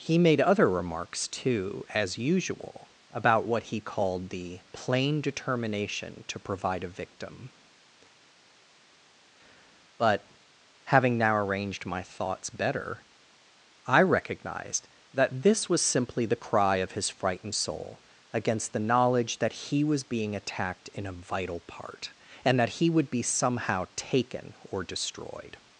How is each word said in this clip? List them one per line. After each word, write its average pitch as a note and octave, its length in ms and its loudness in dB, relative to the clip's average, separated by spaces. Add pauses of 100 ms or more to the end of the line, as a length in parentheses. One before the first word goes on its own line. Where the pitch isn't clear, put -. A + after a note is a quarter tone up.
He E3 160 2
made D#3+ 240 6
other F#3+ 260 6
remarks F2 600 -2
too, - 640 -4
as G#2 240 -2
usual, - 720 -4 (220)
about A2+ 340 4
what A2 200 -2
he A2+ 140 -6
called F#2 520 -2
the F2+ 300 -10 (100)
"plain C#3 500 0
determination A2+ 1040 -4
to - 120 -8
provide F#2 440 -4
a F#2 40 -8
victim"; F#2+ 640 -14 (2500)
but, G#2+ 280 2 (580)
having B2 340 4
now A2 180 4
arranged G2 520 -2
my F#2 160 -4
thoughts - 480 -6
better, - 540 -4 (840)
I C#3 160 8
recognized F#2+ 880 -2 (220)
that C3 300 2
this G#3 300 4
was E3+ 100 4
simply B2 460 0
the A#2 160 0
cry G2 340 4
of F#2 140 0
his - 180 -4
frightened F#2+ 460 -4
soul F2 480 -6 (320)
against A2 400 -2
the G#2+ 120 -2
knowledge B2 540 2
that - 320 -4
he D3 140 2
was D3+ 180 0
being G#2+ 320 -2
attacked - 540 -6
in G2 180 -8
a F#2+ 60 -6
vital F2+ 480 -6
part, - 520 -14 (300)
and B2 160 4
that A#2 220 0
he E3 80 4
would D#3+ 200 2
be A#2 140 -2
somehow A2 640 0 (100)
taken - 580 -4 (120)
or F#2+ 180 -6
destroyed. - 760 -10 (200)